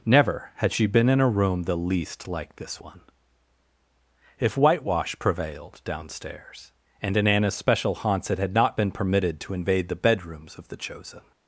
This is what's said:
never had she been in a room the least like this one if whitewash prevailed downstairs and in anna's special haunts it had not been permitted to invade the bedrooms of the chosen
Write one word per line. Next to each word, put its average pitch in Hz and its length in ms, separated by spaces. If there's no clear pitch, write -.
never 113 500
had - 160
she 110 160
been 117 220
in 135 100
a 135 100
room 98 340
the 87 120
least 87 520
like 82 280
this - 260
one 82 220
if 120 180
whitewash 135 640
prevailed 78 640
downstairs - 880
and 98 160
in 104 100
anna's 104 280
special 110 400
haunts 98 360
it 87 80
had 95 140
not 113 240
been 101 160
permitted 92 480
to - 120
invade 90 360
the 85 80
bedrooms 82 600
of - 120
the - 80
chosen - 520